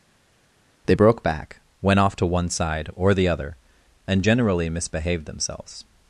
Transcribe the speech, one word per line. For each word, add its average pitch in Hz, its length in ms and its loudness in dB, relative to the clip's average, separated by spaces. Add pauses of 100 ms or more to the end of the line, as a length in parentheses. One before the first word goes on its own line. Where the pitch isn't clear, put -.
(840)
They 98 80 4
broke 104 320 4
back, 78 360 -6 (220)
went 98 180 2
off 98 180 2
to - 80 0
one 87 240 0
side 80 460 -4
or 95 180 2
the 92 140 2
other, 73 280 -2 (500)
and 95 180 0
generally 98 480 2
misbehaved 80 560 -4
themselves. - 600 -12 (240)